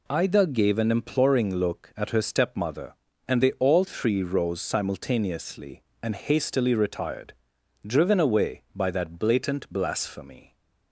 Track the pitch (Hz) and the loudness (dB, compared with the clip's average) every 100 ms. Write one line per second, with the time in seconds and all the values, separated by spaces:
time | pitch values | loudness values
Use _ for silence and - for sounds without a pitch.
0 | _ 151 185 202 185 120 101 104 110 117 | _ 0 2 4 4 4 2 4 2 0
1 | - - 135 135 104 90 90 85 - - | 0 2 4 4 2 0 0 -2 -12 -6
2 | 107 113 107 - 123 - 85 76 65 _ | -2 0 0 0 0 0 -4 -6 -14 _
3 | _ _ - 127 131 - 135 165 190 - | _ _ -2 2 2 2 4 4 2 -2
4 | 120 98 90 92 85 87 - 110 98 95 | 0 0 0 0 0 -4 -2 -2 -2 -4
5 | - 120 101 82 - - 71 62 _ _ | -2 -2 -2 -4 -10 -12 -14 -16 _ _
6 | 117 104 - 151 - 135 127 113 104 - | -8 -8 -2 -2 0 -2 0 2 0 -2
7 | 82 57 53 - _ _ _ _ 104 127 | -8 -8 -14 -20 _ _ _ _ -2 0
8 | 180 196 143 107 85 64 _ 95 95 90 | 2 2 4 2 0 -4 _ -4 -2 -2
9 | 82 85 107 120 - 139 - 95 82 - | -6 -2 2 2 0 -6 -6 -4 -4 -4
10 | - - 69 64 - _ _ _ _ | -8 -12 -16 -20 -20 _ _ _ _